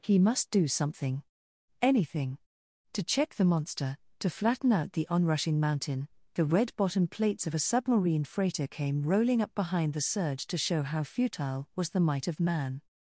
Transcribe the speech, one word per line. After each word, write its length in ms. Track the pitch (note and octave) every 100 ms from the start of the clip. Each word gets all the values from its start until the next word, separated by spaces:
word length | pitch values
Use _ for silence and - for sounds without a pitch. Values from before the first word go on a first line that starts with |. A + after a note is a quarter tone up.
He 140 | - G3
must 320 | G3 B3+ -
do 180 | G3+ D3+
something 560 | - D3 - C3+ C3+ - _ _ _ _ _
anything! 580 | B3+ C4+ D#3 D#3 C3 C3+ _ _ _ _ _
to 100 | -
check 320 | F3 - D#4
the 100 | -
monster, 520 | F3+ E3+ D3+ - C3+ C#3 - _
to 100 | F3
flatten 420 | - G#3+ B3+ C4
out 220 | G3 D3
the 140 | - D#3
onrushing 500 | F3 E3+ D#3 E3 D3+
mountain! 480 | D3+ D3 - C3+ C#3+ - _
The 100 | -
red 280 | D3+ F3 A#3+ -
bottom 320 | F#3+ F#3+ E3+
plates 400 | - G#3+ G3+ D#3+
of 60 |
a 60 | D#3
submarine 640 | - B3 B3+ A#3 F3+ D#3
freighter 440 | C#3+ - F#3+ - C#3
came 340 | - C#3+ C#3+
rolling 400 | D3 G3 A#3+ A#3+
up 160 | G#3
behind 380 | - E3+ F3 D#3
the 80 | D3
surge 460 | - G#3 E3 C#3 -
to 100 | E3
show 260 | - E3
how 200 | C#3 D#3
futile 680 | D3 - B3 - C#3 C3+ C#3+
was 160 | - F3
the 100 | F#3+
might 260 | E3 C#3 F3
of 140 | D#3
man. 400 | E3+ E3 C3+ C3+ _ _